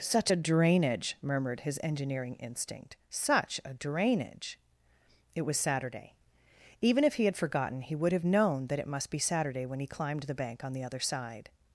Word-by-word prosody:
"Such 230 -5 +3
a 190 - +6
drainage," 165 -5 +4
murmured 135 -4 -2
his 145 -2 -4
engineering 135 -5 -3
instinct. 120 -1 -8
"Such - - +2
a 135 - -11
drainage!" 180 - -1 0.8
It 165 - -2
was 150 -2 +1
Saturday. 135 -5 -2 0.7
Even 245 +5 +5
if 300 -2 +5
he 235 - +2
had 200 -3 +3
forgotten 140 -6 -2
he 135 +5 -6
would 170 +3 +2
have 180 -2 +1
known 180 -8 +3
that 145 +1 -2
it 145 - -6
must 140 -1 -4
be 155 - -4
Saturday 140 -4 0
when 135 +1 -7
he 140 - -5
climbed 145 0 -4
the 145 0 -5
bank 130 -1 -7
on 130 - -6
the 130 -1 -5
other 130 +1 -8
side. 115 -4 -3
145 Hz, 185 wpm, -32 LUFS, 130-170 Hz, 0.8 s, a